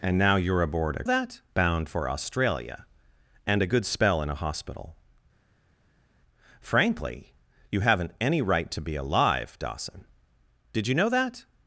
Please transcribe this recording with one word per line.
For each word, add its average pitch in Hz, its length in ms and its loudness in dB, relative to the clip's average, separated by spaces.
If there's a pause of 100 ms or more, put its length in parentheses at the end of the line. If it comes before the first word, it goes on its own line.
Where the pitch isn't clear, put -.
And 92 140 2
now 98 180 4
you're 90 280 2
aboard 78 360 -2
a - 40 -6
that 254 400 -4 (100)
bound 85 340 0
for 71 220 -4
Australia 71 760 -4 (600)
and 101 160 4
a 92 40 4
good 110 200 2
spell 92 360 2
in 73 80 -2
a 71 40 -2
hospital. - 640 -8 (1600)
Frankly, 117 720 0 (400)
you 101 80 2
haven't 98 400 4
any 143 220 2
right 92 300 0
to - 100 -6
be 78 120 -4
alive, 73 640 0
Dawson. - 460 -10 (720)
Did 110 120 -2
you 127 80 0
know 180 140 2
that?" 247 400 -2 (180)